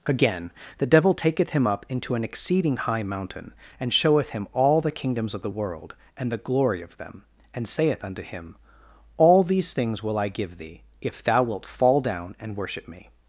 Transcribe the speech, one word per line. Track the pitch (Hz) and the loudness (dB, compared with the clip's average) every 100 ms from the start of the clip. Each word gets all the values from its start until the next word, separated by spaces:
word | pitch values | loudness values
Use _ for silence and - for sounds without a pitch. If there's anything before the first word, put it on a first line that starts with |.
| - | 0
Again, | 131 123 90 87 - - - | 2 2 2 -10 -14 -20 -6
the | 131 | 4
devil | 160 180 | 6 6
taketh | 180 165 160 170 | 2 0 0 0
him | 151 117 | 2 2
up | 101 - | 0 -4
into | 127 - | -8 -4
an | 120 | -4
exceeding | 113 - - 185 165 123 | -4 -6 0 2 2 -2
high | - 113 | -2 -4
mountain, | 98 98 92 - 82 - - - | -4 -6 -6 -10 -14 -20 -20 -8
and | 127 | -2
showeth | - 156 151 135 | 2 4 4 2
him | 107 101 | -6 -6
all | 123 135 156 | 2 4 4
the | 156 | 0
kingdoms | - 131 117 110 | -4 -4 -2 -4
of | 101 | -4
the | 104 | -6
world, | 101 101 80 85 - _ - | -4 -6 -6 -12 -18 _ -6
and | 127 | -4
the | 113 | -4
glory | - 131 131 92 | -2 2 2 0
of | 85 - | -8 -14
them: | - 95 _ _ _ | -14 -14 _ _ _
and | 123 113 | -8 -4
saith | - 160 117 | 0 0 0
unto | 98 95 | -6 -10
him, | 90 92 82 - _ - - - - - | -10 -12 -12 -18 _ -20 -20 -20 -20 4
All | 160 185 | 6 8
these | 180 190 - | 6 0 0
things | - 117 107 | -2 -2 -2
will | 110 107 | -2 -2
I | 104 | -2
give | 98 92 87 | -4 -6 -8
thee, | 80 87 - _ | -16 -16 -20 _
if | 113 - | -8 -4
thou | - 117 | 2 2
wilt | 123 101 - | 2 -4 -10
fall | - 127 139 | 2 4 4
down | 123 90 87 - | 0 -4 -8 -12
and | 110 101 | -10 -6
worship | 92 - - | -6 -8 -12
me. | 87 - _ | -18 -20 _